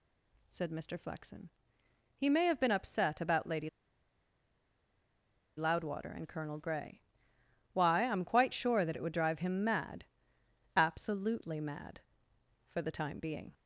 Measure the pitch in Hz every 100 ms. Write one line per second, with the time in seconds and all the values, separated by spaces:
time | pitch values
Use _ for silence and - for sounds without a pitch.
0 | _ _ _ _ _ - 170 160 - 175
1 | - - - - 170 _ _ _ _ _
2 | _ _ 277 294 349 320 254 202 - -
3 | 170 156 165 165 - 160 156 _ _ _
4 | _ _ _ _ _ _ _ _ _ _
5 | _ _ _ _ _ - 160 170 156 147
6 | - 151 160 165 151 151 160 156 - -
7 | _ _ _ _ _ _ _ 185 170 170
8 | 247 202 175 233 254 - 247 233 160 156
9 | 160 165 160 160 185 185 214 196 - -
10 | - _ _ _ _ _ _ - 165 -
11 | - 202 202 226 - 156 151 147 - -
12 | _ _ _ _ _ _ _ 175 156 -
13 | 151 - 160 147 95 -